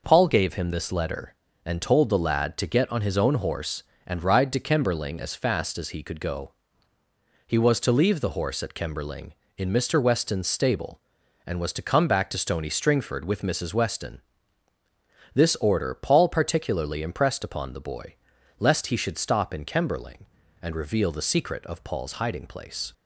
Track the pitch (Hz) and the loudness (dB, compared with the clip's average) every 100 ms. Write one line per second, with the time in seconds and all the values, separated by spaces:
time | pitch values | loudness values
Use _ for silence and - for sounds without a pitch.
0 | - 165 180 113 92 - 87 85 - 90 | 8 6 8 4 2 0 -2 -2 -2 -2
1 | 80 - - _ _ _ 82 85 - 135 | -2 -4 -10 _ _ _ -6 -4 2 4
2 | 127 101 80 73 73 - 85 120 - 117 | 4 2 2 0 -2 -4 -2 0 0 -2
3 | 101 95 113 143 92 71 - - _ _ | 0 2 2 2 -2 -4 -6 -10 _ _
4 | - 87 90 113 139 131 - 156 104 82 | -8 -2 4 4 4 -2 0 2 2 0
5 | 73 80 - - 120 92 80 - 80 78 | -4 -6 -8 -4 -2 -2 -4 -8 -8 -10
6 | - 80 - 69 69 _ _ _ _ _ | -8 -6 -6 -6 -10 _ _ _ _ _
7 | _ _ _ _ _ 113 117 117 - 120 | _ _ _ _ _ 4 4 4 4 4
8 | 190 165 101 85 73 - 76 - 82 76 | 4 2 -2 -2 -4 -4 -8 -6 -4 -4
9 | 73 67 73 - _ - 92 110 - 160 | -6 -8 -12 -18 _ -6 0 0 2 2
10 | 120 120 - 98 90 - 131 101 - - | 4 2 0 -4 -2 0 0 0 -4 -12
11 | _ _ _ _ - 87 85 - - 143 | _ _ _ _ -6 -4 -2 -4 0 2
12 | 170 98 98 - - 85 78 - 151 147 | 4 2 0 -4 -2 -2 -2 0 2 2
13 | - 67 85 101 95 85 85 104 113 - | 0 -6 -2 -2 -2 -2 -2 0 -2 -2
14 | 64 57 _ _ _ _ _ _ _ _ | -10 -12 _ _ _ _ _ _ _ _
15 | _ _ - 131 160 - 107 87 65 67 | _ _ -4 4 4 4 2 2 -2 -8
16 | - 143 175 160 - 160 - 92 76 76 | 4 6 6 2 0 -2 0 -2 -2 -4
17 | 80 - 135 - - - 67 65 69 62 | -4 0 0 0 -6 -6 -6 -8 -8 -10
18 | - _ _ _ _ _ 113 156 - 123 | -12 _ _ _ _ _ 2 2 0 -4
19 | - 85 - 113 92 80 76 165 165 76 | -2 -6 -2 0 0 -6 -4 -2 -2 -4
20 | 60 - - _ _ _ 85 80 76 110 | -8 -18 -20 _ _ _ -6 -6 -2 0
21 | 95 76 - 87 - 65 - 82 - 73 | 0 0 -2 -2 -2 -10 -8 -12 -8 -8
22 | 64 - 120 85 - - - - - _ | -8 -4 -4 -4 -10 -14 -12 -10 -12 _